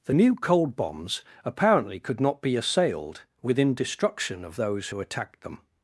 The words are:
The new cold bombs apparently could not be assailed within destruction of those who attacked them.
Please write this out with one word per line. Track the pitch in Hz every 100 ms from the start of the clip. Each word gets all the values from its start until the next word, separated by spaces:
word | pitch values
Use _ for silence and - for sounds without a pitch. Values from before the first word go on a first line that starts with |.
The | -
new | 139 247
cold | 254 - 175 156 -
bombs | 85 78 87 - - -
apparently | 127 - 208 190 98 95
could | - 117
not | 135 143
be | 139
assailed | 120 - - 170 80 76 - _ _
within | 120 127 139
destruction | 127 127 - 208 - - 90
of | 87
those | 90 107 101 -
who | 101
attacked | 95 - 110 _
them. | - - _ _